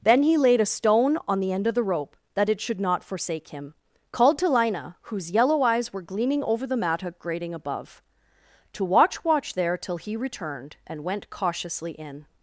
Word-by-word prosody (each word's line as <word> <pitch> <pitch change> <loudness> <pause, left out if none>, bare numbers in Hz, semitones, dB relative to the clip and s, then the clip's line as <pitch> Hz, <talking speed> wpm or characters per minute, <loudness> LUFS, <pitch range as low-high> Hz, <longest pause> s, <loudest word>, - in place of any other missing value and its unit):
Then 240 +5 +7
he 320 +2 +5
laid 245 -5 +6
a - - +3
stone 230 +8 +3
on 195 -1 +1
the 190 -1 -1
end 195 +4 -1
of 230 - 0
the 240 - +2
rope 175 -9 -3 0.2
that 205 +1 +2
it 215 -1 0
should 230 -4 -4
not 180 -2 0
forsake 165 -4 -6
him, 145 0 -12 0.4
called 265 +6 +5
to 365 0 +2
Lina, 230 - +1
whose 190 -7 -7
yellow 260 - +4
eyes 235 -2 +2
were 195 - -6
gleaming 240 - -1
over 230 +2 -1
the 260 -1 -2
mattock 175 -2 -2
grating 170 0 -5
above, 165 - -8 0.7
to 195 - -2
watch 190 - +4
watch 315 -4 +1
there 180 -1 0
till 175 -1 -6
he 210 +6 -7
returned, 155 - -7
and 155 -2 -9
went 190 +4 -5
cautiously 170 -2 -4
in. 150 -1 -13
195 Hz, 200 wpm, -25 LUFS, 170-240 Hz, 0.7 s, Then